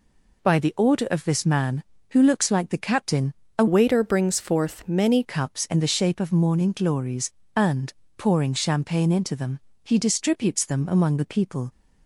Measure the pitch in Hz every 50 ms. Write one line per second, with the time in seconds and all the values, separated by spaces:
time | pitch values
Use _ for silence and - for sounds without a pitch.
0 | _ _ _ _ _ _ _ _ _ 190 165 156 143 151 - - 214 254 285 -
1 | 233 - 180 160 - 165 151 - - 165 151 143 135 127 127 147 - _ - -
2 | _ _ - 254 262 277 277 - - - 208 185 175 - - - - - 233 269
3 | _ - 156 139 135 139 - - - - _ - 226 202 170 196 226 247 254 233
4 | 226 - 202 190 190 185 - - - - 170 160 156 160 - - - - 170 185
5 | 202 220 240 254 240 - - 156 135 - _ - - - - 165 156 151 - -
6 | 190 180 175 - 190 165 180 170 170 165 165 170 180 196 190 - 190 170 147 135
7 | 127 127 127 127 - - _ - - _ _ 220 208 180 143 131 135 127 - -
8 | - _ _ - - 226 180 160 143 135 135 - - 170 151 147 143 - 165 165
9 | 165 165 175 190 190 - 147 131 135 127 131 143 - - - _ _ - 233 214
10 | 226 220 - - - 302 320 - 247 185 - - - - 143 135 143 175 180 185
11 | 175 156 147 143 147 _ - 208 196 _ - 139 123 131 _ _ _ _ _ _
12 | _